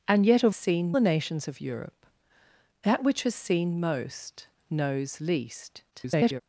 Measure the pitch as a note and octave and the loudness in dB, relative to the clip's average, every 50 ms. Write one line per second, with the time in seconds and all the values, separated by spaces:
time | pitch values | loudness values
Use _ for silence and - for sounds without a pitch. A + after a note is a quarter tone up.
0 | _ - G#3 G#3 G3 A3 A#3+ A#3+ - A3 F#3+ - - G3 F3 E3+ F3 F3 E3+ C#4 | _ 4 4 6 6 6 6 6 4 2 2 0 -2 0 0 0 0 0 2 2
1 | A#3 F#3 D#3 D#3 - - E3 D3+ - D3+ C3+ - C#3+ C3+ B2 A2+ - - _ _ | 4 4 2 2 0 -2 -6 -6 -6 -8 -10 -8 -8 -8 -8 -8 -8 -12 _ _
2 | _ _ _ _ _ _ _ _ _ _ _ _ _ _ _ _ - G3+ A#3+ - | _ _ _ _ _ _ _ _ _ _ _ _ _ _ _ _ 2 2 2 4
3 | C4 C#4 C4+ - - B3 G#3+ - - - F3+ E3+ F3 F3 E3+ E3+ E3+ E3 D3+ B2+ | 2 0 0 0 -2 -4 -4 -6 -2 -2 0 0 0 -2 -2 -2 -2 -2 -2 -4
4 | A#2 C3 - - - - _ - - _ _ _ _ _ D#3+ D3+ D3 C#3 C3+ C3+ | -6 -8 -12 -14 -16 -18 _ -20 -20 _ _ _ _ _ -2 -2 -2 -2 -2 -4
5 | C#3 C#3 - - D3+ E3 F3 C#3 A#2 A2+ - - - - _ - _ _ _ - | -4 -6 -8 -8 -2 -2 -2 -2 -2 -6 -14 -18 -18 -18 _ -20 _ _ _ -12
6 | - B2+ E3 D3+ A#3 A#3 C#3 B2 _ | -6 -2 2 2 2 2 0 -2 _